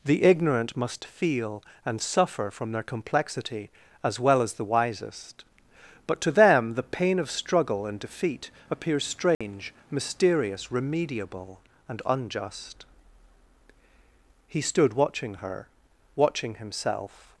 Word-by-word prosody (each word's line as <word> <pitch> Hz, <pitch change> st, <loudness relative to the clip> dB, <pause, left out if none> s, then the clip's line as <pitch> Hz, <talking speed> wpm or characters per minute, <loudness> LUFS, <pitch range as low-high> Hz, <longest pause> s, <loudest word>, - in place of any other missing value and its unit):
The 150 Hz, +2 st, +3 dB
ignorant 150 Hz, -10 st, +5 dB
must 120 Hz, -1 st, -5 dB
feel 115 Hz, -, -3 dB, 0.2 s
and 110 Hz, -3 st, -3 dB
suffer 175 Hz, -, +1 dB
from 110 Hz, +3 st, -8 dB
their 110 Hz, 0 st, -3 dB
complexity 115 Hz, -3 st, -3 dB, 0.3 s
as 105 Hz, -, -1 dB
well 135 Hz, 0 st, +6 dB
as 115 Hz, -4 st, -1 dB
the 110 Hz, -, -6 dB
wisest; 115 Hz, -1 st, -2 dB, 0.6 s
but -, -, -1 dB
to 165 Hz, -, +2 dB
them 145 Hz, -, +8 dB
the 130 Hz, +1 st, -5 dB
pain 180 Hz, +1 st, +1 dB
of 160 Hz, -7 st, -3 dB
struggle 150 Hz, -, 0 dB
and 105 Hz, -1 st, -7 dB
defeat -, -, -5 dB, 0.2 s
appears 150 Hz, -4 st, -1 dB
strange, 105 Hz, -, -1 dB, 0.2 s
mysterious, 145 Hz, -, +1 dB
remediable 125 Hz, -, -4 dB, 0.3 s
and -, -, -9 dB
unjust. 130 Hz, -5 st, -4 dB, 1.6 s
He -, -, -3 dB
stood -, -, +4 dB
watching 135 Hz, -6 st, 0 dB
her, 95 Hz, 0 st, -10 dB, 0.5 s
watching 140 Hz, -5 st, +1 dB
himself. 105 Hz, -3 st, -6 dB
125 Hz, 120 wpm, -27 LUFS, 105-150 Hz, 1.6 s, them